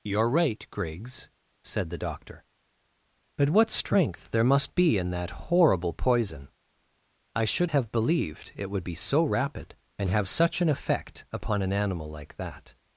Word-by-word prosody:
"You're 105 +3 +1
right, 145 -5 +1
Griggs," 105 +7 -5 0.3
said 85 - -1
the 85 - -6
doctor. - - -8 0.9
"But 140 0 +3
what 220 +7 +5
strength 190 -7 +2
there 115 0 +2
must 140 +3 +3
be 175 - +4
in 90 -1 -2
that 90 -1 -4
horrible 145 - +2
poison! 105 - 0 0.9
I 115 0 +1
should 175 +10 +2
have 135 -7 0
believed 115 - -1
it 100 -1 -6
would 100 -3 -3
be 85 -2 -6
so 145 - +4
rapid 140 -2 -3 0.2
and 95 -2 -1
have 100 0 +1
such 170 - +4
an 165 - +3
effect 145 - -3
upon 105 -2 -2
an 95 0 -1
animal 95 -6 -2
like 75 -1 -12
that." - - -10
110 Hz, 160 wpm, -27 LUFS, 90-145 Hz, 0.9 s, what